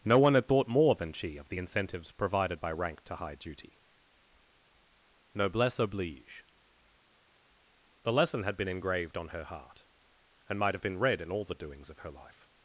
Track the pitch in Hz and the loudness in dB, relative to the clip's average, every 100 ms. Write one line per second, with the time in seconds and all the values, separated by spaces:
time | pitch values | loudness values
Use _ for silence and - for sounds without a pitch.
0 | 107 123 143 135 - 135 120 123 156 107 | 6 8 8 6 6 2 4 4 4 4
1 | 82 - 87 73 71 90 90 107 95 90 | -2 -6 -8 -10 -8 -6 -4 -4 -4 -6
2 | 82 - 101 98 92 85 85 80 87 76 | -12 -4 0 2 0 -2 -4 -2 -4 -6
3 | - 82 82 73 85 73 - _ _ _ | -12 -10 -8 -10 -14 -14 -18 _ _ _
4 | _ _ _ _ _ _ _ _ _ _ | _ _ _ _ _ _ _ _ _ _
5 | _ _ _ 104 98 107 123 - 110 98 | _ _ _ -2 0 2 0 2 -2 0
6 | 87 67 - - - _ _ _ _ _ | -4 -6 -16 -20 -20 _ _ _ _ _
7 | _ _ _ _ _ _ _ _ _ _ | _ _ _ _ _ _ _ _ _ _
8 | 117 123 170 123 98 101 95 92 92 90 | 0 2 2 0 -4 -2 -4 -2 0 -2
9 | 82 87 82 85 78 80 65 - _ _ | -2 -6 -8 -10 -10 -12 -14 -20 _ _
10 | _ _ _ _ - 101 101 95 101 92 | _ _ _ _ -8 0 0 0 -4 0
11 | 127 95 82 101 101 87 76 71 71 - | 0 0 -2 -4 -4 -8 -10 -12 -16 -14
12 | 80 71 - - - _ | -14 -14 -20 -20 -20 _